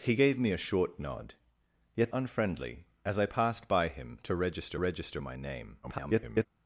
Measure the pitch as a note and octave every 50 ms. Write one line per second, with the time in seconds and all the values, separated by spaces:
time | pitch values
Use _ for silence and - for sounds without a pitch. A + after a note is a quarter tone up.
0 | - B2+ A#2 A2+ C#3 C#3+ C3+ A#2+ B2+ G#2+ F#2 D#2+ - - G#2+ F#2 F2 - - -
1 | D2 C#2+ B1+ A1 A1+ A1+ - _ _ _ _ _ _ _ _ _ _ _ _ -
2 | A#2 A#2 - C3 C3 A#2+ - - A2 G2 - - C2 A#1+ A#1+ C2 - _ _ _
3 | _ G2+ G2 G2+ G2+ G2+ - A2 A2+ A#2 A2+ - - _ G2+ F2+ E2+ E2 - A#2
4 | - A#2+ A#2+ - - - F#2+ F2 F2+ F2+ E2 E2 - - - E2 F2+ F2+ E2+ -
5 | D#2 - - D2+ C#2 C2 C2 C2 C2+ C#2 C2+ B1 A#1 - - - - B2 - -
6 | C3 - A2 A2 - - A2+ A2 - _ _ _ _